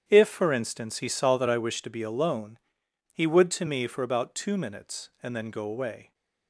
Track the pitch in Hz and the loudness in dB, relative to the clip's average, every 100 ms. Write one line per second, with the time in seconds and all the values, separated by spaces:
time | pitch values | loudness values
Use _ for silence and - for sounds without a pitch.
0 | _ 208 214 - 175 127 113 - 113 - | _ 6 6 2 0 2 -2 -8 -10 -6
1 | 127 - 135 127 123 120 113 - 123 113 | -6 2 2 4 2 0 -2 -6 -10 -8
2 | 110 117 165 123 107 113 _ _ _ _ | -6 -2 -2 -2 -8 -18 _ _ _ _
3 | _ - 160 170 180 - 160 135 120 - | _ -2 4 4 4 0 -4 -2 -4 -4
4 | 127 120 127 - - 202 123 101 - - | -2 -2 -2 -6 -4 -4 -4 -10 -12 -14
5 | - _ 127 120 110 107 107 113 127 104 | -14 _ -8 -8 -8 -8 -6 -6 -6 -8
6 | - _ _ _ | -20 _ _ _